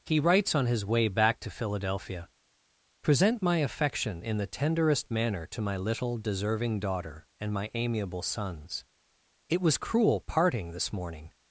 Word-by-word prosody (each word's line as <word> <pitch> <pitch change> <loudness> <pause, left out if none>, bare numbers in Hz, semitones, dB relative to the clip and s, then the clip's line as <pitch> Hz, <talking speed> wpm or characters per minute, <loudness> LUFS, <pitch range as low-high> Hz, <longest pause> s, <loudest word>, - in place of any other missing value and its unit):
He 155 -1 +3
writes 175 +4 +5
on 140 -4 +3
his 120 -4 0
way 115 +2 +3
back 110 +3 +3
to - - -7
Philadelphia: 95 -4 -4 0.7
"Present 200 - +4
my 175 -2 +3
affection 135 - -1
in 110 -2 -2
the 100 -1 -2
tenderest 155 +2 +1
manner 110 -7 -1
to 115 - -7
my 100 -2 -2
little 115 +5 -2
deserving 110 +1 -1
daughter 90 -5 -5
and 105 0 -4
my 100 +1 -3
amiable 110 -7 -2
sons. 90 -6 -4 0.6
It 175 +3 +1
was 160 -5 +5
cruel 225 -1 +3
parting 140 - +1
this 85 +1 -2
morning. 85 -5 -8
110 Hz, 155 wpm, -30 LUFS, 95-145 Hz, 0.7 s, writes